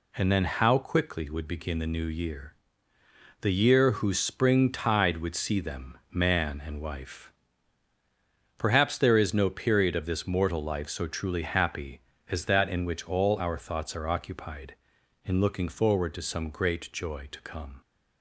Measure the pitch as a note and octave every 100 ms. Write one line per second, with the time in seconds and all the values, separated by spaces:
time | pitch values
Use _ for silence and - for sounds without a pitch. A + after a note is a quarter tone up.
0 | _ - F#2+ G2 F2+ - A2+ C3 - D#3+
1 | - - D2 D#2+ D2+ E2 - E2 D#2+ D#2+
2 | E2 D#2+ E2+ C#2+ D2+ _ _ _ _ _
3 | _ _ - _ G#2+ F#2 A#2 C3 C3+ -
4 | G#2 F#2 - - B2+ C3 B2+ - A#2 G#2+
5 | F#2 E2 E2+ - - G#2 E2 C2+ C2+ -
6 | _ F2+ F2+ F2+ D2+ C#2+ D2+ D2+ D2+ C#2
7 | C2 - - _ _ _ _ _ _ _
8 | _ _ _ _ _ _ G#2+ B2+ C#3+ -
9 | B2+ A2 G2 G#2 G2 - - G#2+ F#2 E2
10 | D#2 E2 - F2+ F#2+ E2 D2+ D2+ D2+ -
11 | E2+ - F#2+ F2 D#2+ F#2+ E2+ - C#2 C#2
12 | _ _ - F2 - G2 F#2+ F2+ F2 E2
13 | - F2+ G2 G#2+ F2 D#2 - D#2+ D#2 E2
14 | D#2 E2+ - E2+ - D2+ C#2 - _ _
15 | _ _ - F#2 G2+ - E2+ - A2 G2+
16 | F2 E2+ - E2+ D#2+ - F#2 E2+ - -
17 | E2+ C#2+ D2 - - D#2 C#2 C2+ _ _
18 | _ _